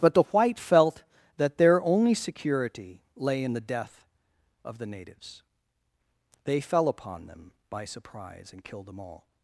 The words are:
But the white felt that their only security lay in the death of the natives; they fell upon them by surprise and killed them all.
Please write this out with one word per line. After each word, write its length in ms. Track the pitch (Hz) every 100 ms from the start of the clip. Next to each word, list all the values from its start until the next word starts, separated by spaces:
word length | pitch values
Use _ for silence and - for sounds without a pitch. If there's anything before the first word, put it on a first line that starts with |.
But 140 | 165
the 80 | 180
white 360 | 165 202 240 -
felt 440 | - 170 160 - _ _ _ -
that 200 | 143 -
their 240 | 170 180
only 360 | 180 190 233 214
security 880 | - - 151 139 123 - 92 90 _ -
lay 280 | 135 135
in 100 | 131
the 60 | 117
death 480 | 110 123 110 - _ _ _ _ _ _
of 140 | - 113
the 60 | 113
natives; 580 | 101 87 - - - _ _ _ _ _ _ _ _ _ _ -
they 140 | 143
fell 280 | - 170 156
upon 400 | - 104 85 85
them 240 | 82 87 _ _
by 160 | 104
surprise 680 | 104 - - 110 92 90 92
and 120 | 92
killed 240 | - 107 98
them 120 | 95
all. 280 | 92 82 _ _